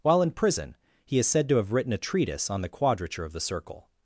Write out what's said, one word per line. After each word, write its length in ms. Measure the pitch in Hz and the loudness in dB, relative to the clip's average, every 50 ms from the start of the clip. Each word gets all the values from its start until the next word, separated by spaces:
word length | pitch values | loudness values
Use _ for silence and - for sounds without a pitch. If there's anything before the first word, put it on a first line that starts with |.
While 200 | _ 151 165 180 | _ 4 4 4
in 100 | 180 170 | 4 2
prison 440 | 156 - 220 208 - - 73 67 - _ _ _ _ _ _ | 0 2 0 0 2 0 -6 -10 -14 _ _ _ _ _ _
he 140 | _ 139 127 | _ 2 2
is 80 | 117 | 2
said 200 | - - 156 156 135 | 4 2 0 2 4
to 80 | 143 | 2
have 140 | 120 101 98 | 2 2 2
written 220 | 110 131 120 127 107 | 0 -2 0 0 -4
a 40 | |
treatise 520 | - - - - 190 151 90 76 - - - | -4 -4 -2 0 0 0 0 -2 -6 -4 -4
on 120 | 101 98 | -4 -4
the 80 | 92 87 | -4 -6
quadrature 540 | - - 143 135 117 90 90 80 - - 85 | -4 0 0 0 0 0 -4 -8 -6 -8 -8
of 100 | 76 80 | -8 -8
the 60 | 82 | -8
circle. 500 | - - 95 82 - - 80 80 - _ _ _ _ | -6 -4 -6 -6 -8 -10 -16 -16 -16 _ _ _ _